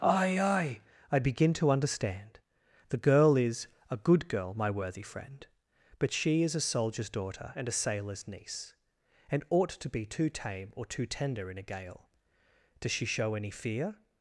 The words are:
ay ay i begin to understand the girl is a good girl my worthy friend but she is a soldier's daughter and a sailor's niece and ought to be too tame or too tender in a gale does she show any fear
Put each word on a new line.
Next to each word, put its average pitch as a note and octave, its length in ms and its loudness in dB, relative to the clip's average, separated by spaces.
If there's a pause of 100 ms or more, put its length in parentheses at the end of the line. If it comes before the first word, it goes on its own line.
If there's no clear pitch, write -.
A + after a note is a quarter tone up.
ay F#3 360 4
ay F#3+ 420 0 (300)
i C#3+ 80 4
begin C#3 340 4
to D#3 160 2
understand A2 720 -2 (480)
the - 80 -2
girl C#3+ 400 8
is A#2+ 320 0 (220)
a A#2+ 80 -6
good E3+ 320 4
girl F#2 240 -4
my G#2+ 160 0
worthy G2 320 -4
friend G2 440 -14 (520)
but - 160 0
she D#3+ 280 2
is E3 140 0
a D3 60 -2
soldier's A2+ 480 -2
daughter F#2+ 460 -6
and C3 120 -6
a A#2 40 -4
sailor's G2+ 560 -4
niece - 480 -12 (560)
and C#3+ 180 -2
ought F3+ 220 2
to - 180 -10
be A2+ 160 -4
too D#3 240 -2
tame G2 460 -8
or A#2+ 100 -8
too - 220 -6
tender A2+ 420 -4
in F#2 80 -10
a F#2+ 60 -10
gale F#2+ 460 -12 (720)
does A#2 120 -4
she - 160 -2
show A2 260 -2
any G#2 160 -4
fear B2+ 460 -4 (260)